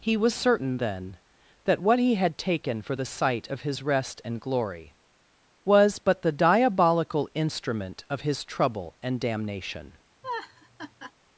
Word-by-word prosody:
He 225 0 +1
was 230 +2 +3
certain 215 - +1
then 95 -6 -5 0.5
that - - +2
what 230 +5 +5
he 245 -1 +4
had 180 -6 0
taken 145 - -2
for 120 +6 -5
the 135 -1 -4
site 120 -2 -1
of 140 -3 -7
his 140 -3 -4
rest 135 -3 -1
and 115 -1 -6
glory, 100 - -4 0.7
was 205 0 +6
but 190 -1 +2
the 165 -2 +1
diabolical 170 - +4
instrument 120 -11 -4
of 140 - -4
his 145 -2 -2
trouble 105 - -2
and 125 0 -3
damnation. 105 -5 -6
140 Hz, 140 wpm, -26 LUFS, 115-185 Hz, 0.7 s, was